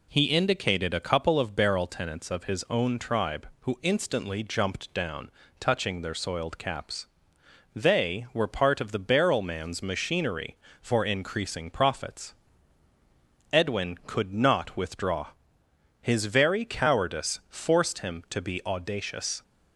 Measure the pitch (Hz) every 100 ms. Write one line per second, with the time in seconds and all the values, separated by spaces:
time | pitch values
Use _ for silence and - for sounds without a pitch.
0 | _ 147 147 160 190 190 - 95 90 87
1 | - 139 170 156 113 101 104 95 90 -
2 | 87 80 - 90 - 92 - 117 123 120
3 | - 117 87 76 - - - 127 165 208
4 | - 123 101 98 107 - 98 - - -
5 | 85 73 - _ - _ - 127 101 90
6 | 82 80 - 87 82 - - 78 - -
7 | - _ _ _ _ - _ 107 139 196
8 | 90 95 120 117 107 - 139 139 110 104
9 | 92 131 175 127 90 80 80 85 95 92
10 | - 170 143 82 - _ - - - 117
11 | 101 95 92 110 95 85 82 - 135 -
12 | - - - _ _ _ _ _ _ _
13 | _ _ _ _ _ 151 165 110 90 87
14 | - - 98 101 135 104 - - 90 -
15 | 95 80 76 _ _ _ _ _ _ _
16 | - 117 104 117 151 202 226 - - 123
17 | 87 80 - - _ - - 165 165 -
18 | 95 85 - 107 95 90 107 92 87 101
19 | - 110 - - _ _ _